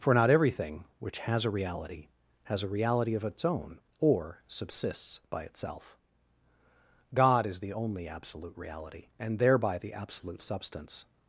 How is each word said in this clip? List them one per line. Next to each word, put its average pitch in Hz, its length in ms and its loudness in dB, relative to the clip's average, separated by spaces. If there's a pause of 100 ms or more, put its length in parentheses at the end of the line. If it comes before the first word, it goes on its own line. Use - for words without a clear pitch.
For 131 140 6
not 120 160 8
everything 95 540 2 (120)
which - 220 -8
has 113 260 0
a 110 60 2
reality 87 560 -6 (380)
has 101 180 -2
a 101 40 -4
reality 113 460 0
of 107 100 -2
its - 220 -6
own, 165 320 -2 (220)
or 92 480 2
subsists - 840 -4
by 80 140 -4
itself. - 520 -8 (1160)
God 127 320 6
is 92 140 -6
the 98 120 -6
only 101 380 -4
absolute 80 480 -10
reality, 80 520 -12 (120)
and 110 180 -4
thereby 113 400 6
the 104 140 -8
absolute 98 500 -8
substance. - 600 -6 (240)